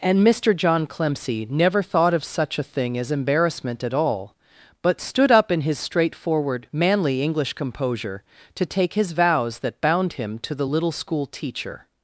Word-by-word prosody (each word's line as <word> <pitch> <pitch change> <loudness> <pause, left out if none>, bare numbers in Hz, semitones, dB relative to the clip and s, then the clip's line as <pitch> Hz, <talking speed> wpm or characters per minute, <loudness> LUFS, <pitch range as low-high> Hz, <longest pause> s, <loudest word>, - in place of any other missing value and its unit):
And 190 +2 +4
Mister 225 -1 +5
John 165 -2 +2
Clemcy 140 -8 -3
never 180 - +3
thought 175 -2 +3
of 160 - -1
such 155 0 -3
a 150 - -1
thing 125 -3 -4
as 125 +3 -4
embarrassment 140 -4 0
at 120 0 -3
all; 110 -9 -1 0.5
but 180 0 +2
stood 270 0 +2
up 220 -4 +7
in 170 -2 +2
his 150 0 -1
straightforward, 155 -4 -1
manly, 165 -5 +2
English 150 -2 -1
composure, 120 -7 -5 0.3
to 185 - -1
take 180 0 -1
his 210 -4 0
vows 160 -9 +2
that - - -5
bound 170 +3 +1
him 110 -3 -7
to 150 - -6
the 140 0 -2
little 160 +4 -1
school 155 -3 -3
teacher. - - -9
155 Hz, 175 wpm, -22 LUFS, 130-175 Hz, 0.5 s, up